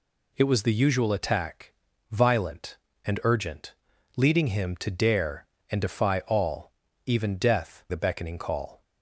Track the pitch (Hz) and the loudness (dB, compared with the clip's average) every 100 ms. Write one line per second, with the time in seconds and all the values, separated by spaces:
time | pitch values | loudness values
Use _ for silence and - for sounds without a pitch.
0 | _ _ _ - 139 123 113 107 139 127 | _ _ _ 0 2 4 2 2 2 2
1 | 110 101 - 101 80 - - _ _ _ | 0 -2 0 -2 -2 -12 -20 _ _ _
2 | _ 104 123 120 87 73 - - _ _ | _ 2 4 4 -2 -8 -16 -18 _ _
3 | - 101 117 117 90 73 - _ _ _ | -4 0 2 2 -2 -8 -16 _ _ _
4 | _ - 139 160 143 101 92 87 - 90 | _ 0 2 4 2 0 -2 -4 -6 0
5 | 110 104 80 73 _ _ _ 104 95 - | 2 2 -2 -6 _ _ _ -4 -4 0
6 | 104 95 - 110 85 73 - _ _ _ | 0 0 0 0 0 -6 -12 _ _ _
7 | - 117 104 95 120 104 80 - _ 85 | -2 -2 0 0 2 2 -2 -20 _ -4
8 | 95 - 82 85 - 76 69 - _ _ | -2 -4 -8 -8 -6 -6 -6 -16 _ _